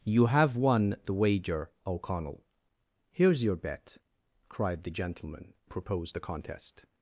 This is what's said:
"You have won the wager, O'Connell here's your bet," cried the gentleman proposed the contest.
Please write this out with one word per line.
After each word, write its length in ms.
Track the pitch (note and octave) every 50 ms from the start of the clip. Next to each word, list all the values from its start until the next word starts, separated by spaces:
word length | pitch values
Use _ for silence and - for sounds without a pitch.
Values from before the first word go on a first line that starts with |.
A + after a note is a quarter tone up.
| _
"You 240 | A2 G#2+ A#2 A#2+
have 280 | A2+ C3 D3 D#3+ D3 A#2+
won 400 | A#2+ C3 C3+ B2 A2 G#2 G2+ G2 - _
the 80 | - G2
wager, 580 | F#2+ G#2+ G#2 G2+ G2 F2+ - E2 D#2 D2+ - _ _ _
O'Connell 580 | G2 F2+ F2 - - F#2+ F2 D#2+ C#2+ - - _ _ _ _ _ _ _ _ _ _ _ _ _ _ _ -
here's 220 | F3+ F#3+ F3 C3 A#2
your 120 | G#2+ F#2
bet," 420 | E2 - D#2 C#2 - _ - - - _ _ _ _ _ _ _ _ _ _
cried 340 | - - G#2 F#2 F2 E2 F2
the 60 | F2+
gentleman 640 | E2 - F#2 F2 E2+ - - D#2 D2+ - - - - _ _
proposed 520 | _ - F#2 F2 - G2+ F2 E2 - -
the 60 | E2+
contest. 680 | - - F2 D2+ - - - - - - _ - - _ _ _